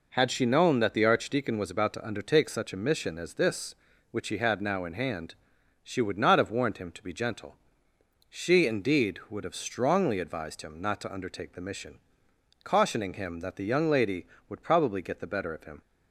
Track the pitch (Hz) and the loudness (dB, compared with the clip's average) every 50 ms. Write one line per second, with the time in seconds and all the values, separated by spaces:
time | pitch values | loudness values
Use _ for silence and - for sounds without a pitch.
0 | _ _ - 123 131 127 - - 131 117 123 151 180 175 143 120 110 101 - 110 | _ _ 0 0 2 2 2 0 2 4 4 6 6 6 6 4 2 2 4 4
1 | 107 110 113 - - - - 143 - - 117 107 98 87 90 107 107 104 - - | 4 4 4 4 0 -2 -2 -2 -2 -2 -2 -2 -2 -2 0 0 0 0 -2 -6
2 | - 113 104 104 - - 151 156 131 - - 117 107 - - 95 104 135 160 - | -8 -6 -8 -8 -2 4 4 4 4 4 -4 -6 -6 -4 -6 -4 -2 -2 -2 0
3 | - 92 82 82 85 80 - - 175 180 160 - - - - _ _ _ _ _ | -2 -6 -6 -6 -8 -8 -2 0 2 2 2 -2 -10 -12 -12 _ _ _ _ _
4 | _ _ - 113 - - 110 95 113 117 104 90 101 104 98 95 90 85 82 101 | _ _ -6 -6 -4 -4 -2 0 2 0 0 0 -2 -2 -2 -2 -4 -6 -4 -4
5 | 131 135 110 85 82 82 - _ _ _ _ _ _ _ _ _ _ - - 131 | -4 -4 -4 -6 -8 -12 -16 _ _ _ _ _ _ _ _ _ _ -6 -2 0
6 | 120 101 92 95 127 170 190 160 110 80 104 120 127 110 92 - 92 87 - - | 0 0 0 2 4 6 6 6 4 2 0 0 0 0 -2 -4 -10 -12 -12 -12
7 | - 92 80 - 117 120 107 - - 71 - _ _ _ _ _ _ _ _ _ | -12 -10 -6 -4 -4 -4 -4 -6 -14 -18 -18 _ _ _ _ _ _ _ _ _
8 | _ _ _ _ _ _ - - - - 175 185 165 117 110 104 90 131 151 147 | _ _ _ _ _ _ -14 -8 2 4 6 6 6 4 0 0 2 2 4 4
9 | 117 98 82 - - - 107 104 90 90 - - - - - - 120 139 170 196 | 4 2 0 -6 -12 -10 -8 -8 -8 -8 -10 -8 -10 -8 -4 0 2 2 4 4
10 | 190 143 107 92 87 82 - 82 78 76 - - - 80 76 82 92 104 101 - | 2 2 0 0 -2 -4 -6 -8 -8 -8 -10 -12 -12 -14 -10 -4 -2 -2 -2 -2
11 | - - 95 95 90 90 - - 85 - - 87 90 98 98 - - 80 - - | -6 -8 -8 -8 -8 -8 -8 -10 -12 -10 -10 -10 -8 -8 -8 -8 -10 -14 -16 -20
12 | _ _ _ _ _ _ _ _ _ _ _ _ _ - - 202 214 - - 117 | _ _ _ _ _ _ _ _ _ _ _ _ _ 2 4 4 4 2 0 -4
13 | 104 92 80 - 98 90 85 85 87 92 - - 98 101 123 147 165 160 151 135 | -4 -4 -4 -6 -6 -6 -6 -6 -8 -8 -6 -4 -2 0 2 2 4 4 4 4
14 | 117 98 95 87 - _ - - _ _ 104 - _ - 160 175 156 120 98 95 | 4 2 0 -4 -6 _ -20 -20 _ _ -14 -12 _ 4 4 4 4 2 0 -4
15 | 82 - 90 - - 82 101 98 87 85 80 73 - 78 76 73 _ _ _ _ | -6 -6 -8 -8 -6 -4 -4 -4 -4 -4 -8 -8 -10 -16 -16 -16 _ _ _ _
16 | _ _ | _ _